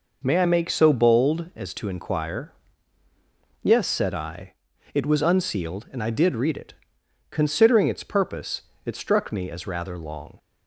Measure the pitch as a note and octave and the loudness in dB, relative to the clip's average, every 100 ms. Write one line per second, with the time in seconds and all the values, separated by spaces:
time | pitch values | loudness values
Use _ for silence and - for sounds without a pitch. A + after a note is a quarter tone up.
0 | _ _ C3 E3+ F3+ F3 E3+ - D#3 B2+ | _ _ -2 0 2 0 -2 4 4 6
1 | A#2+ A#2 C3+ E3 E3 - G#2 - G#2 F2+ | 6 6 4 0 -6 -10 -10 -6 -6 -6
2 | - F2+ D#2+ G2 D3 _ _ _ _ _ | -4 -4 -2 -6 -8 _ _ _ _ _
3 | _ _ _ _ _ _ - A#3 - - | _ _ _ _ _ _ 2 2 2 -2
4 | G2 F2 D#2 D#2+ F#2+ _ _ _ _ D3 | -2 -2 -6 -10 -16 _ _ _ _ -4
5 | C#3 D3+ D3 F#3 - G2+ E2 F#2+ - B2+ | 0 2 2 2 0 -4 -4 -6 -8 -6
6 | A2 A#2 F3 B2 D3 - - - _ _ | -4 0 0 2 -2 -4 -12 -20 _ _
7 | _ _ _ - D3+ - A3+ A#3 D3+ - | _ _ _ -2 -2 4 6 6 2 -2
8 | - G3+ F#3 D#2+ - - _ _ - - | -2 -2 0 -4 -8 -12 _ _ -10 -8
9 | - G3+ - G2+ F2+ E2+ G2 F2 F2 F2 | 0 0 0 -4 -4 -6 -6 -6 -6 -8
10 | D#2 D2+ C#2+ - _ _ | -8 -10 -12 -18 _ _